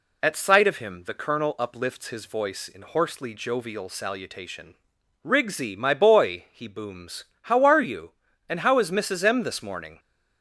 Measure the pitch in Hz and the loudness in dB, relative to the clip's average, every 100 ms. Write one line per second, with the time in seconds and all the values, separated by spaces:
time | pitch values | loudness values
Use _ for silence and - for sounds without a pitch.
0 | _ _ 151 - - 190 202 - 107 90 | _ _ -2 0 6 6 6 0 -12 -12
1 | 90 107 - 147 151 - 120 117 127 - | -10 -8 -4 0 -2 -2 -6 -2 -4 -4
2 | - 117 - 110 101 95 - 92 - 156 | -12 -12 -8 -4 -4 -6 -14 -16 -4 0
3 | 165 - 127 107 120 123 117 107 92 - | 0 -2 -10 -8 -4 -4 -4 -10 -10 -8
4 | 104 98 92 - 87 - 80 _ _ _ | -6 -6 -10 -12 -12 -14 -16 _ _ _
5 | _ _ 143 269 226 175 120 95 131 143 | _ _ 0 0 0 -6 -6 -2 -2 4
6 | 214 214 110 87 _ _ 113 101 104 90 | 8 8 4 -4 _ _ -14 -10 -12 -12
7 | 87 - - _ - 247 277 311 190 92 | -14 -16 -16 _ 0 4 6 6 2 -6
8 | 82 _ _ _ _ 170 214 269 180 196 | -10 _ _ _ _ 0 4 4 2 -2
9 | 202 185 202 254 156 - 104 90 78 80 | -2 0 2 2 -2 -6 -8 -8 -10 -18
10 | _ _ _ _ | _ _ _ _